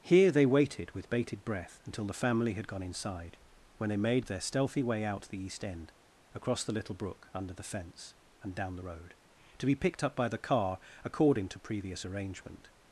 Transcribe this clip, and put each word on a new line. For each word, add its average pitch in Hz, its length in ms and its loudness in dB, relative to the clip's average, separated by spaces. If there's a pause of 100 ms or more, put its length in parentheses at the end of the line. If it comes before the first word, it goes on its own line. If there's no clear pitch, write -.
Here 180 300 8
they 143 160 8
waited 139 440 4
with - 200 -8
bated 117 340 -2
breath 95 400 -6
until 107 200 -6
the 101 80 -4
family 117 400 2
had 101 140 -6
gone 95 140 -6
inside, 90 560 -8 (400)
when 107 140 0
they 104 60 0
made 113 280 2
their 95 160 -6
stealthy 135 400 0
way 113 240 0
out 101 220 -4
the 104 100 -10
east 95 260 -8
end, 87 300 -8 (400)
across - 300 -2
the - 100 -2
little 107 220 -4
brook - 400 -10
under 92 180 -6
the 101 100 -12
fence, - 520 -10 (260)
and 92 140 -8
down 92 200 -4
the 90 80 -10
road, 87 340 -12 (440)
to 127 80 0
be 135 80 4
picked 170 300 0
up 139 100 -2
by 117 140 0
the 110 100 -4
car 98 400 2 (260)
according 127 440 4
to - 100 -12
previous 98 480 -6
arrangement. 95 640 -8 (220)